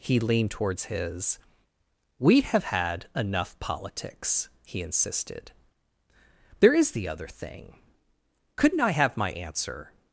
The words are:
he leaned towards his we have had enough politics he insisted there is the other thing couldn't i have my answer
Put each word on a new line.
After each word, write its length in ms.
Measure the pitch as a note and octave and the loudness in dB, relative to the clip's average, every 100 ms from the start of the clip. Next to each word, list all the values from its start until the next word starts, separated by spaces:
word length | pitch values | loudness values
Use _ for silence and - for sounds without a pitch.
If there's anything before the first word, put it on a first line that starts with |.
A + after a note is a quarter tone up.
he 160 | - B2 | 2 2
leaned 300 | A2 A#2 G#2+ | 4 2 0
towards 360 | - G#2 F#2 | 0 -2 -2
his 520 | - F2+ F2 F2+ - - _ _ _ _ _ _ _ _ | -6 -6 -4 -6 -8 -10 _ _ _ _ _ _ _ _
we 240 | C3+ C4+ | 6 6
have 220 | - G#3 | 6 0
had 400 | - F#2+ F2 E2+ - | 0 -2 -2 -4 -6
enough 420 | - G2+ G2 F2 - | -4 -2 -2 -2 -6
politics 920 | - D#2+ G2 - - - - - - _ | -6 -6 -6 -10 -12 -8 -4 -4 -6 _
he 160 | - F#2 | -10 -8
insisted 720 | E2+ - - - - G1+ - - _ _ _ _ _ _ _ _ _ - | -4 -4 -2 -4 -8 -12 -14 -20 _ _ _ _ _ _ _ _ _ 6
there 140 | G#3+ | 6
is 180 | D#4 D4+ | 6 2
the 160 | A#2 F2+ | -2 -6
other 200 | D#2 D#2+ | -6 -10
thing 500 | - - - - - _ _ _ _ _ _ _ | -12 -12 -12 -18 -20 _ _ _ _ _ _ _
couldn't 260 | - D4 F4 | 2 2 4
i 100 | A#3 | 0
have 280 | D3+ C3+ - | 2 2 2
my 160 | F#2+ | -4
answer 580 | E2+ E2 - - C2 - _ _ | -4 -8 -8 -8 -10 -14 _ _